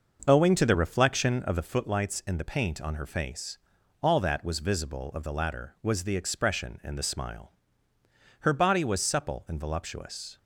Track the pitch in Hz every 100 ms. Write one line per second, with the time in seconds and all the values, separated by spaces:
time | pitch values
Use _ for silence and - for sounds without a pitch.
0 | _ _ - 143 175 185 117 87 82 -
1 | 135 - 127 127 - 87 - 127 - 101
2 | 101 - - 90 - 151 101 76 78 76
3 | 69 87 67 - - - _ _ _ _
4 | 151 165 90 71 85 78 78 92 73 67
5 | 67 - 78 73 80 62 60 _ 107 101
6 | 95 95 - - 113 - 64 - 73 71
7 | 71 - 62 57 - _ _ _ _ _
8 | _ _ _ _ 156 143 180 190 135 98
9 | - 151 - 64 - 80 76 80 - -
10 | - - - -